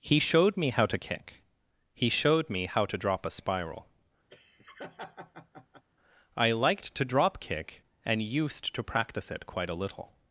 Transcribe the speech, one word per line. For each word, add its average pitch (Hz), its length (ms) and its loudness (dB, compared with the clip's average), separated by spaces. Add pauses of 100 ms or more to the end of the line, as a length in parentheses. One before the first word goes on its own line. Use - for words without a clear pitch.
He 147 140 4
showed 175 400 4
me 151 140 2
how 113 160 4
to 95 100 -2
kick. - 460 -10 (500)
He 123 160 0
showed 151 400 2
me 92 160 -2
how 101 220 2
to - 100 -4
drop 95 260 0
a 95 60 -4
spiral. 90 560 -4 (2500)
I 117 180 2
liked 135 420 0
to 139 100 -2
drop 135 340 2
kick - 440 -8 (200)
and 110 200 0
used 135 520 -4
to 120 80 -4
practice - 480 -2
it - 140 -8
quite 90 240 -4
a 85 60 -4
little." - 420 -6 (140)